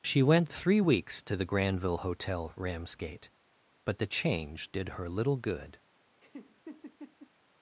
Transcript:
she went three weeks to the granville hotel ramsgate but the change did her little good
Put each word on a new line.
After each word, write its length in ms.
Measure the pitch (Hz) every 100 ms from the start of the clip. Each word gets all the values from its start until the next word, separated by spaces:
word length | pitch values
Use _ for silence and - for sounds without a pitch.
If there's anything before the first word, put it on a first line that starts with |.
she 200 | - 143
went 260 | 135 165 165
three 320 | - 175 214
weeks 420 | 175 107 - -
to 120 | - 98
the 80 |
granville 540 | 92 101 98 92 92 85
hotel 560 | 90 87 - 90 82
ramsgate 800 | - 92 82 85 - 82 85 - _ _ _ _ _
but 140 | - 98
the 80 | 104
change 640 | - 165 90 76 82 -
did 200 | 92 92
her 200 | - 87
little 280 | 92 123 135
good 420 | 113 80 73 - _ _ _ _ _ 277 - _ 330 - 285 _ 277 _ - _ _ _